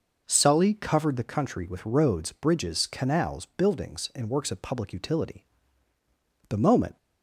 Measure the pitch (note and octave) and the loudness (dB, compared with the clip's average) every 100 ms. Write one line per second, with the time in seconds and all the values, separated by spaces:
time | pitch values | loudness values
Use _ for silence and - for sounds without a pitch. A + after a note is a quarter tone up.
0 | _ _ - - C#3+ D3+ G3 G#3 - D#3 | _ _ -2 4 6 6 4 2 0 2
1 | D#3 C3 - - C3+ - F2 F2+ A2+ C3 | 2 -2 -4 -4 -4 -6 -8 -8 0 2
2 | D3+ F2 E2 - D3+ E3+ E2+ D#2 - - | 4 2 -4 -4 0 0 -2 -4 -6 -4
3 | C3 D#3+ F#2 C#2 - - G3 C#3 E2+ D#2+ | -2 0 -2 -6 -12 0 0 0 -8 -10
4 | - - A2 C#3 - G#2+ - B2+ G2+ F#2 | -10 -8 -4 -4 -4 -8 -6 -6 -4 -8
5 | - D#3 G#2 - _ _ _ _ _ _ | -4 -2 -2 -8 _ _ _ _ _ _
6 | _ _ _ _ _ G#2 D3+ A#3 F#2+ - | _ _ _ _ _ 2 4 4 2 -8
7 | _ _ | _ _